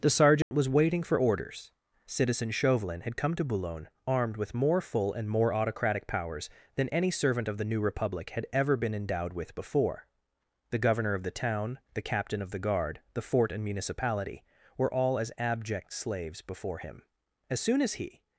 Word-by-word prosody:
The 150 - +6
sergeant 150 +2 +7
was 145 -2 +4
waiting 160 +5 +4
for - - +2
orders. 110 -7 0 0.4
Citizen 125 -3 +1
Chauvelin 110 -8 +2
had 115 +1 -6
come 145 +6 0
to 170 - 0
Boulogne, 85 - -3 0.2
armed 125 -4 +2
with 105 +1 -5
more 150 +9 +4
full 100 - -1
and 110 -2 -4
more 115 +2 +3
autocratic 110 -2 0
powers 85 -6 -4 0.3
than 135 -1 +1
any 175 +4 +2
servant 125 -8 +2
of 105 0 -3
the 105 - -1
new 110 +1 0
republic 100 -4 -2
had 115 - -4
ever 135 +2 +4
been 115 -3 -1
endowed 90 -4 -3
with 85 - -8
before. - - 0 0.6
The 120 - 0
governor 110 -3 +3
of 95 - -5
the 90 - -3
town, 115 +2 -2 0.2
the 110 - -2
captain 100 +1 -2
of 95 0 -8
the 100 - -5
guard, 105 +1 -1
the - - -3
fort 120 -4 +3
and 105 - -5
municipality 105 +1 -3 0.3
were 130 0 +2
all 130 -1 +2
as 115 +1 -3
abject 115 -4 -2
slaves 85 0 -5
before 95 -2 -7
him. - - -12 0.5
As 125 - 0
soon 255 +5 +3
as 245 - +1
he 355 +1 -9
110 Hz, 190 wpm, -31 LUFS, 100-130 Hz, 0.6 s, sergeant